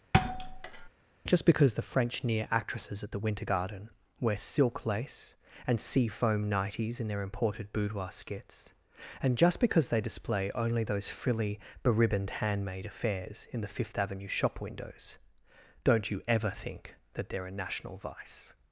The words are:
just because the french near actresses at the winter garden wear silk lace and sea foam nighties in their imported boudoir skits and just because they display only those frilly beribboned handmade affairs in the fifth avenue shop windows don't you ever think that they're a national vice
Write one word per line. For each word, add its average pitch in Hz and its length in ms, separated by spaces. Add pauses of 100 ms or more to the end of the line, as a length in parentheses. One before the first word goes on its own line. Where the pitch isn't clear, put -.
(1300)
just - 180
because 143 300
the 117 80
french - 400
near 110 280
actresses 110 500
at 104 80
the - 80
winter 107 280
garden 98 480 (280)
wear 110 160
silk - 500
lace - 500 (300)
and 120 140
sea 120 300
foam 104 420
nighties 104 480
in 113 80
their 101 160
imported 101 480
boudoir 104 400
skits - 600 (480)
and 127 160
just 175 240
because 165 260
they 113 140
display 101 500
only 117 320
those 104 240
frilly 110 540 (200)
beribboned 107 600
handmade 98 440
affairs 98 680
in 120 80
the 104 80
fifth - 280
avenue 98 300
shop - 320
windows - 580 (680)
don't 110 260
you 104 160
ever 110 240
think - 460 (160)
that 104 160
they're 92 180
a 92 40
national 95 440
vice - 580 (180)